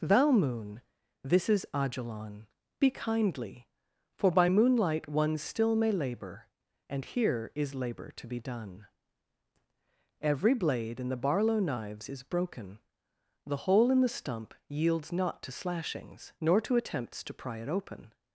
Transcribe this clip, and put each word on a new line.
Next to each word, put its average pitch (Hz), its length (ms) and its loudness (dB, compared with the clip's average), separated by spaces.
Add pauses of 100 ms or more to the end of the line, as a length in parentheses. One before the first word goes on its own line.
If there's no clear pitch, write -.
Thou 233 280 6
moon, 120 500 0 (420)
this 165 240 2
is 208 280 2
Ajalon! 113 720 -4 (320)
Be 269 100 4
kindly, 185 760 -2 (500)
for 190 140 4
by 175 180 6
moonlight 190 640 4
one 151 280 2
still 226 380 0
may 220 160 2
labor, 117 560 -4 (420)
and 139 160 -4
here 143 520 0
is 143 180 -2
labor 123 380 -6
to - 120 -14
be 120 140 -6
done. 110 480 -8 (1300)
Every 151 340 2
blade 123 460 0
in 127 80 -2
the 127 80 -2
Barlow 196 420 0
knives 110 500 -4
is 131 140 -8
broken. 113 560 -6 (680)
The 143 220 -4
hole 220 240 6
in 262 80 4
the 254 80 6
stump - 480 -6 (140)
yields 160 420 0
not 180 320 -2
to - 80 -12
slashings, - 880 -8
nor 175 220 4
to 240 160 0
attempts - 480 -4
to - 80 -10
pry 113 280 -8
it 117 100 -6
open. 160 420 -6 (240)